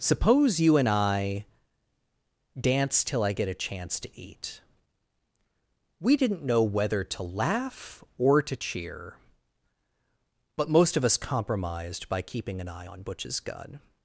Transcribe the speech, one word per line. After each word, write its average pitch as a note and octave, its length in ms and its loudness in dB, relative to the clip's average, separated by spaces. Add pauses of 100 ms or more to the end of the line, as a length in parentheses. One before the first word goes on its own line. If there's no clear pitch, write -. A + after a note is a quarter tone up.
Suppose A3+ 560 4
you D#3+ 180 6
and B2+ 120 4
I G2+ 560 0 (1120)
dance C3+ 440 2
till B2+ 180 -2
I G2+ 120 0
get G2+ 140 -2
a F#2 60 -4
chance F2+ 460 -6
to - 100 -10 (100)
eat?' - 420 -14 (1400)
"We B3+ 180 4
didn't G#3 240 0
know A#2+ 220 4
whether G#2 400 0
to - 180 -8
laugh C3 800 -4 (140)
or C#3 240 4
to C#3+ 140 -6
cheer, E2+ 640 -10 (1400)
but D3 140 -2
most E3+ 260 6
of C#3 80 2
us A#2+ 140 2
compromised F2 920 -4
by F#2+ 140 -4
keeping F#2+ 400 -8
an F2+ 80 -8
eye F2 180 -14
on F2+ 160 -16
Butch's G2 400 -8
gun. - 400 -12 (240)